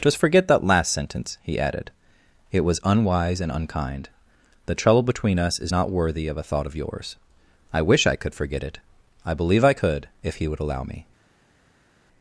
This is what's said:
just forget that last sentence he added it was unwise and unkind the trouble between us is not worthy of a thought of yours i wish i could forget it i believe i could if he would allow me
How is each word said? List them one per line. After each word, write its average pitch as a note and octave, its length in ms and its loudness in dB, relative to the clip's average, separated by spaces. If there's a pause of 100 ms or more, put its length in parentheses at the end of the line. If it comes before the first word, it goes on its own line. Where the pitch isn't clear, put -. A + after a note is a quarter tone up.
just - 160 2
forget F3+ 300 4
that - 160 4
last F2+ 280 4
sentence - 520 -6
he - 160 -4
added - 320 -4 (600)
it F#2 100 2
was E2 220 2
unwise F#2 560 2
and E2+ 120 -4
unkind C#2 580 -6 (560)
the F2+ 80 -2
trouble A2+ 300 4
between A2 340 0
us F2 220 0
is E2 140 -4
not F2+ 200 0
worthy D#2+ 380 -2
of D2+ 100 -4
a D2+ 60 -8
thought C#2+ 240 -2
of D2 80 -10
yours - 400 -8 (560)
i D#2+ 100 0
wish G2 240 4
i C2+ 80 2
could - 200 -6
forget C#2 300 -6
it C#2 140 -12 (480)
i E2 80 -2
believe F2 300 2
i C#3 100 6
could D#2 360 -2 (140)
if - 140 -6
he D#2+ 120 -4
would D2+ 120 -6
allow C#2 240 -4
me - 220 -12 (1160)